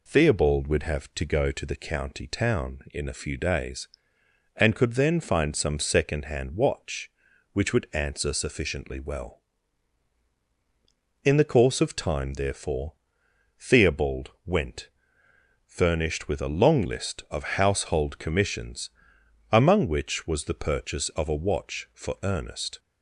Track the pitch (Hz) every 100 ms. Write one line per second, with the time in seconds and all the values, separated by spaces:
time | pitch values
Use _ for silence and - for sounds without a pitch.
0 | _ 139 160 98 76 71 69 76 - 73
1 | - - 76 76 69 - 69 69 - 73
2 | 69 - 78 - 117 98 65 65 - 73
3 | 71 - 73 67 85 85 64 64 - _
4 | _ _ _ _ _ - 202 - 127 120
5 | 147 170 - 87 76 - 76 73 - 87
6 | - 76 71 71 67 85 131 - - -
7 | - _ _ _ _ 98 98 123 - 76
8 | 73 71 76 - 76 - 76 69 - 67
9 | 67 69 57 - _ _ _ _ _ _
10 | _ _ _ _ _ _ _ _ _ _
11 | _ _ 139 147 147 123 131 - 160 -
12 | - 71 67 67 69 67 - 65 71 _
13 | _ _ _ _ _ _ - 127 92 73
14 | 71 65 65 _ - 85 64 - - _
15 | _ _ _ _ _ _ _ - 87 82
16 | 80 - - 73 67 78 131 156 76 60
17 | - - - 76 - - 98 98 - 82
18 | 73 - - 82 101 - 58 60 - _
19 | _ _ _ _ _ 110 143 208 117 73
20 | - - - 78 - - - 69 - 71
21 | - - 78 76 90 82 - - - _
22 | - - 98 92 58 - - - _ _